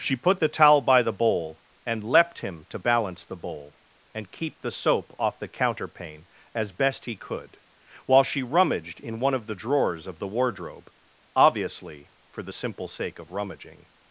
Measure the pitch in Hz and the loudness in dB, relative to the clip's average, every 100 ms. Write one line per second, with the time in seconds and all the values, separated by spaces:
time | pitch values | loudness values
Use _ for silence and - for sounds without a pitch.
0 | - 131 180 180 156 - 151 147 123 131 | -2 0 0 2 0 6 6 8 6 4
1 | 113 98 113 92 80 80 _ _ - 113 | 4 2 2 2 -2 -10 _ _ -6 -4
2 | 107 156 170 - 107 82 76 104 120 120 | 4 4 4 -4 -10 -10 -12 -4 0 2
3 | 101 87 - 90 90 78 71 _ _ _ | 0 -6 -12 -10 -8 -10 -12 _ _ _
4 | _ 110 104 - 160 - 123 - 160 117 | _ -10 -10 -8 -8 -6 -8 -2 0 0
5 | - - 113 - 101 - 123 110 92 - | -2 -2 -2 -2 -12 0 0 0 -8 -10
6 | 85 78 82 - - 120 107 92 135 131 | -12 -14 -20 -20 -8 -4 -4 0 0 0
7 | - 107 - 95 69 - _ _ _ - | -10 -12 -10 -12 -12 -20 _ _ _ -16
8 | - 135 135 139 123 160 180 95 80 - | 4 6 6 -2 0 2 4 0 -4 -12
9 | 117 113 135 131 107 98 110 143 107 85 | -10 -2 0 0 -4 -8 0 2 2 -2
10 | 92 85 101 110 127 92 80 80 - _ | -8 -8 -4 0 -2 -2 -12 -12 -20 _
11 | _ _ _ 131 147 113 92 - 87 76 | _ _ _ 4 6 4 -4 -6 -12 -14
12 | 71 _ _ - 92 - 120 - 90 - | -18 _ _ -12 -10 -6 -8 -6 -10 -6
13 | 95 - 80 95 104 80 80 80 82 _ | -8 -8 -10 -8 -8 -10 -16 -20 -20 _
14 | _ | _